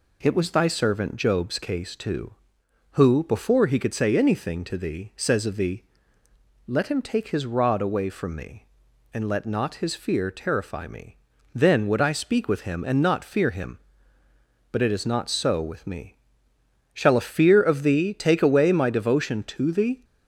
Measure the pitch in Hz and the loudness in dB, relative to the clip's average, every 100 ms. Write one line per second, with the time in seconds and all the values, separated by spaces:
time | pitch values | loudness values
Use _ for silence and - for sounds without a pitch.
0 | _ _ 143 180 165 156 165 - 113 101 | _ _ 0 0 0 0 0 0 0 0
1 | 101 - 120 95 90 - - 90 90 - | -4 0 0 0 -2 -8 -6 -6 -6 -10
2 | 113 76 55 _ _ _ _ _ _ - | -6 -6 -8 _ _ _ _ _ _ 4
3 | 135 120 110 110 - 254 151 131 117 - | 6 6 0 -4 2 2 4 2 -2 0
4 | 110 139 285 190 - 85 87 92 87 78 | 2 4 2 2 -2 -8 -6 -6 -6 -8
5 | 107 - - 117 107 101 92 92 _ _ | -12 -8 0 0 0 -2 -2 -4 _ _
6 | _ _ _ _ _ _ - 131 185 285 | _ _ _ _ _ _ -4 -4 -2 -4
7 | - 220 220 156 131 120 123 107 101 104 | -2 -4 -2 -4 -2 0 2 2 0 -2
8 | 98 - 95 78 50 104 _ _ _ _ | -4 -6 -8 -8 -12 -16 _ _ _ _
9 | _ 117 107 101 110 107 135 - 165 - | _ -6 -2 -2 -2 -4 -4 -4 -8 -6
10 | - 127 92 - - 131 - 78 80 57 | -2 -2 -2 -4 -4 -4 -4 -10 -10 -14
11 | - _ _ _ _ 117 160 135 104 107 | -18 _ _ _ _ 2 4 4 2 0
12 | 147 151 - 240 - 98 - 87 127 135 | 0 -2 -2 -2 0 -2 -2 -6 0 2
13 | 170 165 - 214 151 95 67 62 _ _ | 2 0 -2 -2 0 -2 -10 -12 _ _
14 | _ _ _ _ _ _ _ 120 120 101 | _ _ _ _ _ _ _ -2 0 0
15 | 113 120 - - 135 87 80 80 - 85 | -2 -2 -2 -4 -2 -2 -4 -8 -10 -10
16 | 71 _ _ _ _ _ _ _ _ - | -12 _ _ _ _ _ _ _ _ 0
17 | 151 123 - - 160 208 165 143 147 143 | 4 4 0 2 6 6 4 0 2 2
18 | 185 208 160 165 151 139 160 180 127 113 | 0 -2 0 2 4 4 4 2 2 0
19 | 110 139 - 110 - - 139 170 226 254 | 0 0 0 -6 -6 -4 -2 0 -2 -4
20 | _ _ | _ _